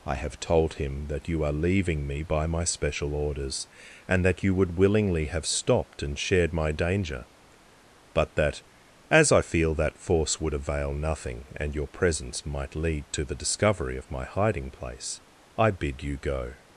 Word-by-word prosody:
I -, -, -2 dB
have -, -, -7 dB
told 80 Hz, -1 st, +2 dB
him 70 Hz, +1 st, -6 dB
that 75 Hz, +1 st, -6 dB
you 80 Hz, -3 st, -1 dB
are 75 Hz, -, 0 dB
leaving 85 Hz, -1 st, +1 dB
me 70 Hz, +2 st, -5 dB
by 80 Hz, 0 st, 0 dB
my 85 Hz, +1 st, -1 dB
special 75 Hz, -3 st, -1 dB
orders, 75 Hz, -2 st, -3 dB, 0.4 s
and 95 Hz, 0 st, +3 dB
that 90 Hz, -1 st, +3 dB
you 95 Hz, -2 st, +2 dB
would 90 Hz, -3 st, +1 dB
willingly 100 Hz, -4 st, +4 dB
have -, -, -4 dB
stopped -, -, +1 dB
and 70 Hz, 0 st, -5 dB
shared 85 Hz, -1 st, +3 dB
my 80 Hz, -2 st, 0 dB
danger, 85 Hz, -5 st, -2 dB, 0.9 s
but -, -, +1 dB
that, -, -, +1 dB, 0.5 s
as 155 Hz, -1 st, +9 dB
I -, -, +8 dB
feel 80 Hz, -2 st, +1 dB
that -, -, -1 dB
force 80 Hz, -1 st, +1 dB
would 80 Hz, -1 st, -2 dB
avail 70 Hz, 0 st, -3 dB
nothing 80 Hz, +2 st, -5 dB
and 75 Hz, 0 st, -5 dB
your 75 Hz, -2 st, -3 dB
presence 60 Hz, -2 st, -1 dB
might 70 Hz, +2 st, -7 dB
lead 80 Hz, -2 st, -3 dB
to -, -, -1 dB
the -, -, -6 dB
discovery 90 Hz, -12 st, +1 dB
of 65 Hz, -, -13 dB
my 65 Hz, -1 st, -6 dB
hiding 65 Hz, 0 st, -1 dB
place, -, -, -8 dB, 0.3 s
I 110 Hz, -1 st, +5 dB
bid 70 Hz, -8 st, -6 dB
you 70 Hz, -1 st, -5 dB
go. 65 Hz, -2 st, -5 dB
75 Hz, 180 wpm, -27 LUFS, 70-85 Hz, 0.9 s, as